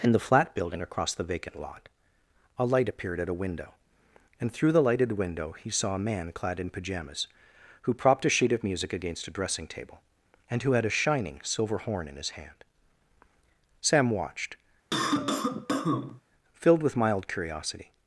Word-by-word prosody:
In 120 - +6
the 110 - +2
flat - - +5
building - - -4
across - - -2
the - - -6
vacant - - -6
lot - - -13 0.7
a 125 - +1
light 130 0 +4
appeared 90 -3 -5
at 85 - -2
a 90 +1 -4
window 90 -5 -6 0.7
and 120 -2 -2
through 155 +6 +3
the 165 0 +7
lighted 120 -2 +3
window 85 -6 -4
he 115 - -10
saw 95 -2 +1
a 95 - -3
man 100 -7 -3
clad 90 +2 -5
in 90 -1 -5
pajamas 90 -7 -5 0.6
who 125 - +1
propped 130 +2 +5
a - - +5
sheet 125 -1 +5
of 115 -2 +1
music 95 -5 -3
against 85 -2 -5
a - - -11
dressing - - -3
table - - -13 0.5
and 120 0 -1
who 135 0 +3
had 120 -2 +4
a 110 - +1
shining 140 -2 +1
silver 110 -2 -1
horn 85 -4 -5
in 70 - -16
his 70 - -4
hand. - - -17 1.2
Sam 140 -6 +6
watched, 105 - -4 2.0
filled 165 -1 +6
with 140 -4 0
mild 110 -4 +2
curiosity. 80 -2 -5
105 Hz, 175 wpm, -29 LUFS, 90-125 Hz, 2.0 s, the